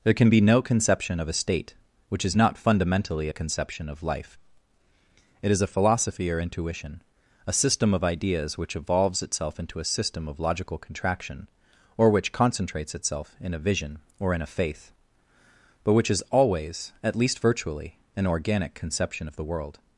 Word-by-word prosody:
There 110 Hz, -, +6 dB
can 115 Hz, 0 st, +7 dB
be 110 Hz, 0 st, +8 dB
no 115 Hz, +5 st, +7 dB
conception 110 Hz, -7 st, +2 dB
of 80 Hz, -1 st, -4 dB
a -, -, -4 dB
State -, -, -1 dB, 0.3 s
which -, -, -2 dB
is -, -, 0 dB
not 115 Hz, +1 st, +5 dB
fundamentally 95 Hz, -7 st, +1 dB
a 75 Hz, -, -4 dB
conception 80 Hz, -1 st, -5 dB
of 75 Hz, +1 st, -11 dB
Life. -, -, -6 dB, 1.0 s
It 100 Hz, -, 0 dB
is 100 Hz, -1 st, +4 dB
a 100 Hz, -, +3 dB
philosophy 100 Hz, -3 st, +2 dB
or 85 Hz, -, -1 dB
intuition, 85 Hz, -1 st, -6 dB, 0.5 s
a -, -, -3 dB
system 115 Hz, -7 st, +4 dB
of 95 Hz, -, -2 dB
ideas 85 Hz, -3 st, -1 dB
which -, -, -6 dB
evolves 95 Hz, +1 st, +1 dB
itself 75 Hz, +1 st, -4 dB
into 85 Hz, -2 st, -9 dB
a -, -, -7 dB
system 80 Hz, -2 st, -2 dB
of 75 Hz, -, -12 dB
logical 85 Hz, +3 st, -3 dB
contraction, 90 Hz, 0 st, -6 dB, 0.5 s
or 110 Hz, 0 st, +7 dB
which 105 Hz, -3 st, +2 dB
concentrates 95 Hz, -11 st, 0 dB
itself -, -, -4 dB
in 90 Hz, -2 st, -5 dB
a -, -, -8 dB
vision 75 Hz, -4 st, -2 dB, 0.2 s
or 95 Hz, -3 st, 0 dB
in 85 Hz, -, -4 dB
a 75 Hz, -, -11 dB
faith, 80 Hz, -5 st, -4 dB, 0.9 s
but 105 Hz, -, +4 dB
which 115 Hz, 0 st, +4 dB
is 100 Hz, -, +1 dB
always, 110 Hz, -, +2 dB
at -, -, 0 dB
least 125 Hz, +2 st, +2 dB
virtually, 85 Hz, -10 st, -1 dB, 0.2 s
an 100 Hz, -1 st, 0 dB
organic 85 Hz, 0 st, -1 dB
conception 80 Hz, -, -4 dB
of 75 Hz, -, -12 dB
the 80 Hz, -, -7 dB
world. 75 Hz, -2 st, -7 dB
90 Hz, 175 wpm, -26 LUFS, 80-105 Hz, 1.0 s, be